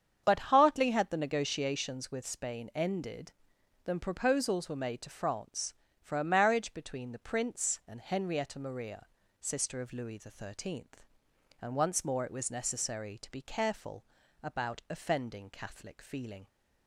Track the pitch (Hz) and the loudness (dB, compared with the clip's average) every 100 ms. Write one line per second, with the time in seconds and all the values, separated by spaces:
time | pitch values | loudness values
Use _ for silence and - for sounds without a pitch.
0 | _ _ - 202 - 269 294 285 262 226 | _ _ 4 4 8 10 10 8 4 4
1 | 196 165 147 151 143 - 139 143 - 131 | 2 0 2 2 2 0 0 0 -4 -6
2 | - 135 - - 123 117 113 147 175 190 | -6 -6 -6 -6 -6 -6 -6 -2 0 0
3 | 127 113 170 _ - _ _ _ - 180 | -4 -8 -12 _ -20 _ _ _ -4 -2
4 | 190 180 254 277 254 185 - 143 127 120 | -2 0 4 4 2 0 -2 -4 -2 -4
5 | 151 - 165 113 - - - - _ _ | -10 -2 0 0 -4 -6 -6 -8 _ _
6 | - 147 156 185 208 233 - - - 135 | -4 -2 4 6 6 4 -2 -10 -8 -8
7 | 123 117 - 226 240 - - - - 120 | -8 -10 -2 0 0 -2 -2 -2 -6 -14
8 | - 190 190 156 139 143 135 127 110 101 | -2 0 2 0 -2 -6 -6 -4 -6 -8
9 | - _ _ _ - 143 - 127 123 123 | -14 _ _ _ -6 -2 -2 -4 -6 -6
10 | 117 110 110 - 101 104 190 151 - - | -6 -8 -12 -10 -10 -6 -6 -6 -10 -20
11 | - _ _ _ _ - 120 131 165 180 | -20 _ _ _ _ -10 -4 2 2 2
12 | 151 127 123 123 123 120 - 123 - 110 | 0 0 0 -4 -4 -4 -4 -4 -4 -4
13 | 107 104 - 135 - - 220 208 - 104 | -6 -10 -10 -12 -8 0 0 -2 -10 -12
14 | _ _ _ _ 151 - 120 117 _ - | _ _ _ _ -6 -2 -4 -4 _ -8
15 | - 151 120 104 98 - - - 107 - | 0 0 0 -8 -12 -10 -10 -10 -16 -18
16 | - 139 117 98 95 _ _ _ | -10 -8 -8 -12 -16 _ _ _